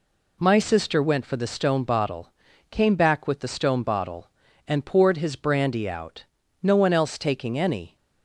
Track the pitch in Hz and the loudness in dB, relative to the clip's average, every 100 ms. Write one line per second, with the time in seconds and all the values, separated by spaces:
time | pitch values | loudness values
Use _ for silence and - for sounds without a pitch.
0 | _ _ _ _ 180 208 - 214 - 160 | _ _ _ _ 4 4 4 0 2 0
1 | 147 143 - 127 117 - 147 135 123 117 | 2 0 -2 -6 -6 -2 0 0 0 0
2 | 104 85 - _ _ _ _ - 220 180 | -2 -6 -14 _ _ _ _ 0 0 4
3 | 165 151 - 139 127 - 143 127 113 104 | 2 2 -2 -4 -6 -2 -2 0 -2 -4
4 | 90 85 - _ _ _ - 147 - 190 | -4 -10 -16 _ _ _ -4 -4 0 4
5 | 190 165 160 131 147 143 139 117 101 85 | 4 2 -4 -4 -2 0 0 -2 -6 -8
6 | 82 - _ _ _ _ 185 202 190 170 | -12 -18 _ _ _ _ 2 4 4 2
7 | 151 - 156 135 117 127 185 110 82 _ | 0 -4 -4 -4 -4 -2 -2 -4 -8 _
8 | _ _ | _ _